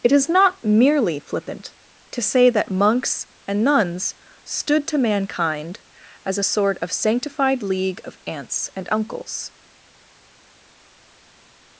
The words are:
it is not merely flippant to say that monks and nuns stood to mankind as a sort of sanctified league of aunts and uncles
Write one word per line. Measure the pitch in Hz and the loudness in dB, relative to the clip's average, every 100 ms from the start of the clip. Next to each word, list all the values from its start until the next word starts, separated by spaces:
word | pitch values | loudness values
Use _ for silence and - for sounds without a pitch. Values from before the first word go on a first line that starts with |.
it | 240 | 4
is | 285 - | 4 4
not | 349 392 - | 4 4 2
merely | 214 214 262 302 202 151 | 2 4 4 4 0 -2
flippant | - 165 - - - _ _ _ _ | -4 -6 -6 -12 -14 _ _ _ _
to | - | -6
say | - 254 247 | 0 4 4
that | 220 - | 4 -2
monks | 185 202 240 - - - _ - | 2 2 2 -2 -6 -10 _ -4
and | 202 | 0
nuns | 247 285 180 175 - - - - | 2 4 2 -2 -8 -10 -20 -20
stood | - - - 302 294 | -10 -8 0 0 2
to | 294 | 0
mankind | 233 202 196 - 165 151 160 185 _ - - - | 2 0 -2 -2 -2 -2 -8 -12 _ -20 -20 -10
as | - 190 | -4 -2
a | |
sort | 196 214 196 185 | -2 0 0 0
of | 180 | -6
sanctified | - 214 240 277 - 269 269 | -2 0 0 -4 0 0 0
league | 202 190 190 185 | -2 0 -2 -4
of | - - - | -12 -12 -10
aunts | 156 131 - - - | -10 -8 -8 -6 -8
and | 175 | -4
uncles | 220 220 - - - - _ _ _ _ _ _ _ _ _ _ _ _ _ _ _ _ _ _ _ _ _ _ | -2 -2 -8 -10 -12 -12 _ _ _ _ _ _ _ _ _ _ _ _ _ _ _ _ _ _ _ _ _ _